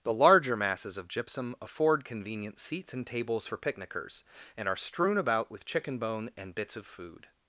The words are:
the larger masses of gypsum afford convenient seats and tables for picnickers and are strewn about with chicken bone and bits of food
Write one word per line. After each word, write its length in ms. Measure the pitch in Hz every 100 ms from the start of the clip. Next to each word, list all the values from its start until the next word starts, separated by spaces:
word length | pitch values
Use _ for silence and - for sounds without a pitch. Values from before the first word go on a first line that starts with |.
the 100 | -
larger 420 | 113 151 185 135
masses 420 | 113 101 92 101 92
of 100 | 92
gypsum 480 | - - - 123 123
afford 440 | 107 - 156 151
convenient 540 | 135 113 101 110 104 -
seats 340 | - 170 -
and 120 | 127
tables 420 | 120 120 113 113 -
for 120 | 110
picnickers 640 | 147 101 92 87 60 - - - - -
and 120 | 98
are 80 | 95
strewn 420 | - - 185 208
about 320 | 131 113 113
with 160 | 110 -
chicken 320 | 165 147 127
bone 320 | 113 110 113 -
and 180 | 95
bits 220 | 90 104 113
of 100 | -
food 420 | - 87 80 - _